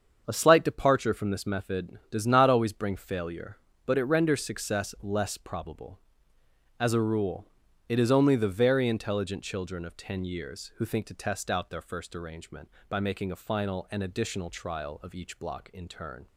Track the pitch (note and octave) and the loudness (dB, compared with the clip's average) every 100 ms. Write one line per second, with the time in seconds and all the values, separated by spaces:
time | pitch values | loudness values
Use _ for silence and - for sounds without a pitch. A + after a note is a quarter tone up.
0 | _ _ - A#2 D#3 E3 - - C#3 C3 | _ _ -8 4 8 8 6 2 2 4
1 | A#2 G#2 G#2 G2 - G2 - F#2 F2+ - | 2 0 -2 -2 -2 -4 -2 -6 -6 -14
2 | _ A2 A2 B2+ C3 B2 A2 - G#2 F#2+ | _ -2 4 6 8 6 2 -2 -4 -4
3 | - F#2 E2+ E2 - - _ _ - C3+ | -4 -6 -4 -8 -12 -16 _ _ 0 0
4 | B2 D#3+ E3 C#3 - G#2+ - G#2 G2 - | 4 4 4 2 -2 -8 -2 -2 -2 -8
5 | G2+ G#2 G2 - - F2+ E2 D2+ - F#2 | -2 0 -2 -6 -8 -8 -8 -12 -16 -18
6 | _ _ _ _ _ _ _ _ A#2+ A2+ | _ _ _ _ _ _ _ _ 2 4
7 | A2 A2 G2 - - _ _ _ - A#2+ | 2 2 0 -4 -12 _ _ _ -2 2
8 | A#2 C3+ C#3+ C3 G#2+ F#2 B2 C3+ B2 A2+ | 6 6 6 4 2 2 4 4 2 0
9 | - G#2 F#2+ G2 - G2+ F2+ F2+ E2+ - | -2 -4 -2 -6 -6 -6 -6 -8 -8 -12
10 | - G2 F#2 F2 C#2 D2+ - _ A2+ A2+ | -8 -6 -4 -6 -8 -12 -16 _ -2 -2
11 | G#2 F2+ A2 G2 - F#2 E2+ E2+ - F2+ | -4 -8 -6 -4 -4 -4 -4 -12 -10 -12
12 | - F2 E2 D#2+ - D2 C#2 _ _ G2+ | -10 -12 -10 -14 -14 -16 -18 _ _ -2
13 | G2+ F#2+ G2 F2 - G#2+ G2+ F#2 - G#2 | -2 -2 -6 -6 -4 -2 -2 -4 -6 -6
14 | F#2+ G#2 A2+ G2 E2+ - - D#2+ D2 D2+ | -4 -4 -4 -4 -8 -8 -8 -6 -6 -10
15 | F2+ F2+ E2+ - E2 C#2 - - E2+ - | -12 -12 -12 -10 -8 -8 -12 -14 -14 -12
16 | D#2+ B1+ - | -12 -12 -16